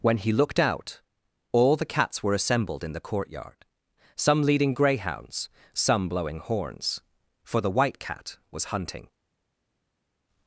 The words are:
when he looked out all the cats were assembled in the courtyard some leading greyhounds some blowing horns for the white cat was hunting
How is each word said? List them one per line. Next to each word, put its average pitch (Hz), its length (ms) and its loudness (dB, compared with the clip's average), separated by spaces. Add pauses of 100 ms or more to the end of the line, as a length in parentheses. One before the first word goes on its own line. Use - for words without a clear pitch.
when 113 160 4
he 107 160 0
looked 135 260 2
out 127 420 -2 (520)
all 127 220 6
the 151 100 -2
cats - 380 -2
were 101 100 2
assembled 101 480 0
in 80 120 -6
the - 140 -8
courtyard - 580 -6 (500)
some 151 280 2
leading 143 320 4
greyhounds 98 760 -2 (240)
some 101 340 2
blowing 82 300 -2
horns 85 640 -6 (420)
for - 160 -2
the 98 120 0
white 131 280 0
cat - 380 -10 (120)
was 78 160 -8
hunting 90 420 -6 (1400)